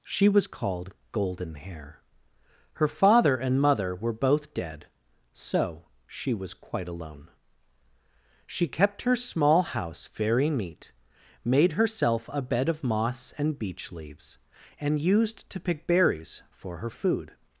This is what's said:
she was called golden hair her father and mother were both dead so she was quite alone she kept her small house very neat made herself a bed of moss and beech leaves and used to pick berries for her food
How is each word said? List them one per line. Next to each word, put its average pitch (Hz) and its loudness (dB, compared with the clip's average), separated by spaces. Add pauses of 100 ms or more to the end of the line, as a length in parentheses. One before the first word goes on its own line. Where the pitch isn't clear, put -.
she - 2
was 202 4
called 92 -4 (180)
golden 92 -2
hair 73 -14 (720)
her 156 2
father 196 6
and 127 2
mother 107 2
were 107 -4
both 135 0
dead 78 -8 (440)
so 90 -4 (240)
she - -4
was 95 -6
quite - -8
alone 80 -10 (1200)
she - -2
kept - 0
her 247 2
small 156 2
house 90 -6
very 117 0
neat 101 -4 (540)
made 147 4
herself 147 0
a 147 -2
bed 127 0
of 156 -4
moss 113 -2
and 147 -2
beech 95 -6
leaves 78 -12 (420)
and 147 0
used 208 0
to 185 -8
pick - -4
berries 143 0 (100)
for 87 -10
her 107 -6
food 110 -2 (280)